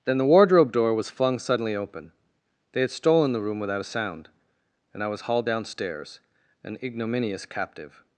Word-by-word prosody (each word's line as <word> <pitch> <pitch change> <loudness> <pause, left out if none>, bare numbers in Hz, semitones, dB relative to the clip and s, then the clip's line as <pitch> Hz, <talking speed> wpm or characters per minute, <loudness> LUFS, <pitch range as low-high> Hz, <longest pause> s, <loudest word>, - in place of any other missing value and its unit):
Then 130 0 +1
the 130 - +1
wardrobe 175 - +8
door 115 -1 +2
was 110 -2 -3
flung 130 -1 0
suddenly 115 -3 -1
open; 85 -6 -9 0.6
they 130 - -2
had 130 - 0
stolen 160 -5 +3
the 115 - -3
room 105 0 -5
without 100 -1 -4
a - - -10
sound; 100 -8 -6 0.6
and 105 - -7
I - - -2
was 105 -1 -6
hauled 120 0 -2
downstairs, 115 -2 -6 0.4
an 110 - -11
ignominious 115 -4 -4
captive. - - -10
115 Hz, 175 wpm, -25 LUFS, 105-130 Hz, 0.6 s, wardrobe